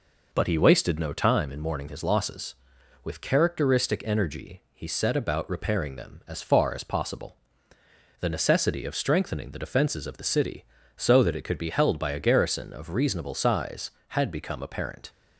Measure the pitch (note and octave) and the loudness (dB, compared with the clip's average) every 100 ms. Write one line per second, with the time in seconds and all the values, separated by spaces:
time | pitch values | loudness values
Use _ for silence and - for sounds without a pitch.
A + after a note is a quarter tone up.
0 | _ _ _ - G2+ D#2+ G2+ F3 - D#2 | _ _ _ 0 2 6 6 6 2 0
1 | D#2 - G#2+ A#2+ C#2+ C#2 D#2+ D2 C#2+ D2 | -2 2 2 2 0 -4 -4 -4 -6 -4
2 | E2+ G#2 - - - - _ _ _ - | 0 0 0 -8 -14 -14 _ _ _ -12
3 | - - - C#3 E3+ E3+ C#3 B2+ - G#2 | -10 -10 0 2 2 2 2 4 2 -2
4 | A2 G#2+ F2 C#2+ - - _ _ G2+ - | 0 0 0 -2 -10 -16 _ _ -8 -2
5 | A2 C3+ G#2 D#2 - F2+ - G#2 D2+ B1+ | 0 0 0 -2 -2 -4 0 0 -2 -8
6 | G#1+ D#2+ - E2 - C3 C#2+ - - F2 | -12 -16 -12 -12 4 4 4 -2 -2 -2
7 | D2 - G#1+ _ _ _ _ _ _ _ | -2 -6 -12 _ _ _ _ _ _ _
8 | _ _ F2 D#2 - D#3+ - C#2+ B1 - | _ _ -4 0 2 4 2 -2 -6 -4
9 | - E3 F#3 D2+ A1 - - B2+ D3 - | 2 2 0 -6 -6 -8 -2 0 0 -2
10 | C#2 - - D3 - - _ _ _ - | -8 -6 -2 0 0 -4 _ _ _ -4
11 | - B2+ G2 D2 - E2 E2 - D3+ D#2 | 6 6 6 2 -4 -4 -2 2 2 2
12 | D2+ D2 A2+ B2 F2+ - G#1 A1 E2+ F#2 | -2 0 2 4 2 -2 -6 -12 -4 -2
13 | C#3+ F#2 C#2 C2+ A#2+ G2 - - - _ | 0 -2 -4 0 2 2 -2 -8 -12 _
14 | _ - C3 D#2 - C#2 C2+ - C2 - | _ -2 -2 -4 -6 -8 -6 -6 -6 -8
15 | - _ _ | -18 _ _